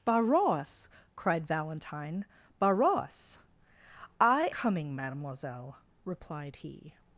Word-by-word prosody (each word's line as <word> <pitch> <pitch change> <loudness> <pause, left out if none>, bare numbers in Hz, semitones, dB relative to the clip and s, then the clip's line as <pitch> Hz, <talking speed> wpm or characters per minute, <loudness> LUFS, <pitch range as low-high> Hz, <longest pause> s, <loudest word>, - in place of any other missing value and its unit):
"Barrois," 235 - +3 0.3
cried 165 -5 0
Valentine, 155 +3 -5 0.3
"Barrois!" 200 - +2 0.8
"I 255 +8 +6
coming, 165 - -1
mademoiselle," 135 -1 -8 0.3
replied 150 -6 -9
he. - - -15
160 Hz, 75 wpm, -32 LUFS, 145-225 Hz, 0.8 s, I